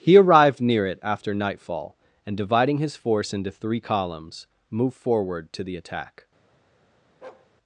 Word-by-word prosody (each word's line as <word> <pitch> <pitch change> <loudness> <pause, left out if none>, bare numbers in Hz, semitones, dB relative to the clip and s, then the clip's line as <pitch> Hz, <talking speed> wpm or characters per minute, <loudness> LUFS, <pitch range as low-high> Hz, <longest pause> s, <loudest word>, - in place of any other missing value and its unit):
He 175 +4 +10
arrived 155 -9 +8
near 120 -5 +1
it 90 - -6
after 105 0 -4
nightfall, 100 -2 -6 0.3
and 100 - -7
dividing 115 +8 +1
his 150 -1 -4
force 105 -3 -2
into 100 -1 -5
three 110 +3 -5
columns, 85 -6 -6 0.2
moved 125 +3 -2
forward 95 -10 -3
to - - -8
the 95 -1 -9
attack. 85 - -12
105 Hz, 140 wpm, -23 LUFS, 95-125 Hz, 0.3 s, He